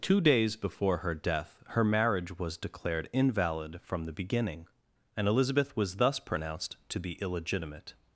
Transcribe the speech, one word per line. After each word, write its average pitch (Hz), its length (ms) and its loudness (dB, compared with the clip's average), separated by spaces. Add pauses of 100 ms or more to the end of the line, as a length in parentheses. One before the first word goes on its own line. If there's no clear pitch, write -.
Two 202 180 4
days 120 360 4
before 95 420 0
her 82 160 -2
death 80 540 -4
her 117 160 2
marriage 104 560 2
was 85 180 -4
declared 82 560 -4
invalid 85 720 0
from 85 220 -4
the 80 80 -6
beginning, 90 540 -4 (480)
and 101 120 0
Elizabeth 131 500 2
was 95 200 0
thus 127 220 2
pronounced 80 560 -6 (140)
to - 100 -4
be 85 220 -6
illegitimate. 85 720 -6 (220)